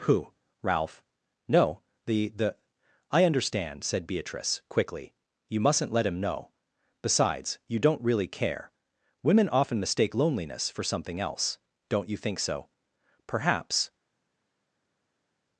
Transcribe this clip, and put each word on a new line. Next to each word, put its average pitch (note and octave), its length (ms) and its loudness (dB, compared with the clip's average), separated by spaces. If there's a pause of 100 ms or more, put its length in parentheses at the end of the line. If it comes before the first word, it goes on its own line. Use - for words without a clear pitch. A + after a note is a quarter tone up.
"Who? G#2 280 2 (300)
Ralph?" E2+ 400 0 (440)
"No A#2+ 360 4 (240)
the G#2+ 220 2
the" G#2+ 280 -2 (540)
"I E3 120 6
understand," G#2 600 0
said F2+ 240 -2
Beatrice, - 600 -6
quickly; E2 460 -2 (340)
"you A2 120 -2
mustn't C3+ 320 2
let A2+ 160 2
him F2+ 120 -2
know. F2+ 300 -4 (540)
Besides, G2 640 0
you A#2 100 -2
don't D3+ 240 2
really A#2 260 2
care. - 440 -6 (500)
Women G3 260 6
often B2+ 320 2
mistake G#2 360 0
loneliness G#2+ 560 0
for - 160 -6
something F2 360 -4
else - 380 -4 (320)
don't G2+ 200 -2
you G#2 80 -4
think G2 220 -4
so?" D2 300 -6 (560)
"Perhaps. - 640 -2 (1700)